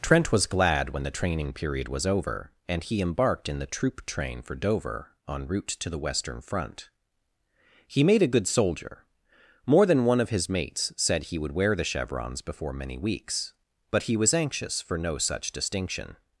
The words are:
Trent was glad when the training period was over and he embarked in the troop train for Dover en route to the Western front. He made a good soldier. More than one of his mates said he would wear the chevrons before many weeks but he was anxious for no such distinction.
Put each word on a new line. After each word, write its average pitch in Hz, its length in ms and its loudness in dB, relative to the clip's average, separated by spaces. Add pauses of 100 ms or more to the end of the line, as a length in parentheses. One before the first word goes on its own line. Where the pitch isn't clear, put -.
Trent 165 300 4
was 101 160 2
glad 80 420 2
when 69 140 -4
the 69 80 -4
training 78 420 -2
period 67 340 -4
was 69 180 -4
over 82 460 -2 (160)
and 85 160 -2
he 107 180 -2
embarked 90 460 0
in 71 120 -4
the 69 60 -4
troop - 400 -2
train 64 360 -6
for - 140 -10
Dover 71 560 -2 (160)
en 69 200 -6
route 95 200 -2
to - 220 -6
the 80 100 -4
Western 67 420 -4
front. - 480 -6 (1000)
He 139 160 2
made 202 180 6
a 131 120 4
good 113 140 4
soldier. - 580 0 (600)
More 170 180 8
than 143 200 6
one 123 160 6
of 113 80 0
his 98 200 0
mates - 480 -2
said 82 280 0
he 85 120 -6
would 76 140 -2
wear 98 240 2
the 85 80 -2
chevrons 64 580 -4
before - 320 -8
many 65 240 -8
weeks - 560 -4 (380)
but 107 120 2
he 117 120 0
was 110 180 4
anxious 156 480 -2
for - 160 -4
no 82 200 -2
such - 340 -4
distinction. - 640 -6 (240)